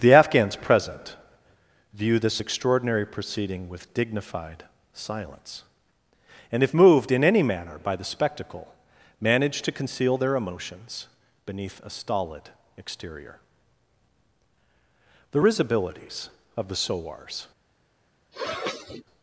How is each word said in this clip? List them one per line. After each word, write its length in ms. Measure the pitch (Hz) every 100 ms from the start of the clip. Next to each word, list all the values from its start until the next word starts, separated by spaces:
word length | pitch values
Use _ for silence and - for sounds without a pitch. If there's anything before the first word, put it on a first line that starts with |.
The 140 | 120
Afghans 400 | 143 151 135 101
present 600 | - - 113 - - - - - _ _ _ _ _ _
view 240 | 101 110 113
this 240 | 110 -
extraordinary 680 | 110 - 127 127 120 110 104
proceeding 640 | - - - 98 92 90
with 240 | 90 -
dignified 720 | - 117 107 - 87 80 80 - _ _
silence, 720 | - - 107 82 67 - - _ _ _ _ _ _ _ - -
and 140 | 117
if 100 | 131
moved 400 | 160 185 147 110
in 120 | 127
any 180 | 151 220
manner 380 | 135 90 85 -
by 160 | 101
the 80 | 92
spectacle, 720 | 95 - 147 - 95 85 - - _ _ - _
manage 440 | 107 123 143 -
to 80 | -
conceal 440 | - 135 - 127
their 200 | 127 131
emotions 720 | 135 98 90 - 90 113 - - _ _ _ -
beneath 340 | 98 98 -
a 60 | -
stolid 600 | - - 104 85 76 - _ _ -
exterior. 640 | - - 87 76 65 - _ _ _ _ _ _ _ _ _ _ _ _ _ _ _ _ _ _ _
The 80 | 143
risibilities 920 | 196 220 120 113 90 - - - - _ _ -
of 100 | 95
the 80 | 95
sowars 680 | - 92 80 62 - - - _ _ _ _ _ _ _ _ - 587 659 - - - - - _